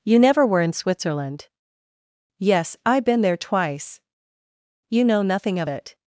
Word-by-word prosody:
"You 225 +1 +5
never 275 +3 +6
were 185 -8 +2
in 165 0 -1
Switzerland?" 150 -6 -5 0.9
"Yes 190 -4 0
I 245 +4 +3
been 240 -2 +1
there 180 -4 +1
twice." 165 -6 -4 0.9
"You 235 +2 +2
know 215 -3 +3
nothing 195 0 -2
of 160 -3 -4
it." 140 -1 -9
190 Hz, 145 wpm, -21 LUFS, 165-230 Hz, 0.9 s, never